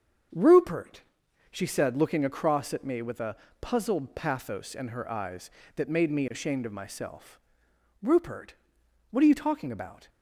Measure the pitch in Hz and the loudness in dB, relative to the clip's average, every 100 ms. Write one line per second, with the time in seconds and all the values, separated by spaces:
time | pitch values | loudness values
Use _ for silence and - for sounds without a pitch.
0 | _ _ _ 160 254 359 349 151 - - | _ _ _ 2 8 8 8 -8 -10 -20
1 | _ _ _ _ _ - 180 - 139 127 | _ _ _ _ _ -6 -2 2 0 2
2 | 156 160 139 139 165 147 127 143 135 120 | 0 0 -2 0 0 0 -2 -8 -6 -6
3 | 117 117 110 101 - _ - 240 196 175 | -6 -6 -8 -8 -20 _ -4 -2 0 -2
4 | 139 - 160 127 - 101 - - 127 120 | -4 -6 -4 -4 -6 -8 -8 -10 -8 -8
5 | - 110 95 92 - - - - 143 160 | -6 -6 -6 -10 -16 -20 -14 -6 -2 0
6 | 165 147 131 - 156 139 117 101 98 - | 2 0 -2 -4 -4 -4 -4 -8 -12 -10
7 | 98 78 - - _ _ _ _ _ _ | -10 -10 -20 -20 _ _ _ _ _ _
8 | 214 339 - 101 - - _ _ _ _ | 2 2 2 -12 -14 -20 _ _ _ _
9 | _ 233 302 277 302 294 143 101 92 - | _ 6 6 6 2 -2 -6 -8 -10 -14
10 | - _ | -20 _